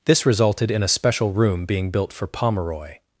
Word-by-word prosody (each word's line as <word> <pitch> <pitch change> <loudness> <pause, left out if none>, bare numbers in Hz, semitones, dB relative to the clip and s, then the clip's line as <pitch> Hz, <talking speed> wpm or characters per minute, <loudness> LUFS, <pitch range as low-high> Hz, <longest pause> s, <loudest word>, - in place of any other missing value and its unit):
This 155 0 +5
resulted 115 -2 +2
in 110 - -1
a 100 - -1
special 115 +2 +2
room 95 -4 0
being 95 -1 -3
built 100 0 -2
for - - -8
Pomeroy. 85 -9 -5
105 Hz, 190 wpm, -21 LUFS, 95-115 Hz, -, This